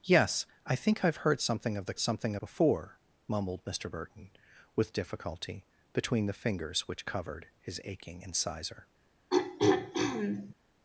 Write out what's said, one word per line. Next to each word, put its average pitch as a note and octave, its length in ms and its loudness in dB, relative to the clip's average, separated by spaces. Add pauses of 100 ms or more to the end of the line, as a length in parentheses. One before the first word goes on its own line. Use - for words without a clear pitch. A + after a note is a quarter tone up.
"Yes, D#3 440 6 (180)
I B2+ 100 2
think G#3+ 300 2
I've E3 160 2
heard D3 180 4
something A2 380 -2
of F#2+ 80 -6
the G2+ 120 -4
something G#2+ 400 0
before," G2+ 640 2 (260)
mumbled F#2+ 380 -2
Mister G2 240 -6
Burton, E2+ 420 -10 (460)
with - 180 2
difficulty, F#2+ 720 -6 (280)
between A2 340 2
the G2+ 140 -4
fingers F2 460 -2
which - 200 -8
covered E2 400 -8 (120)
his - 260 -10
aching F#2 360 -12
incisor. F2 680 -6 (2000)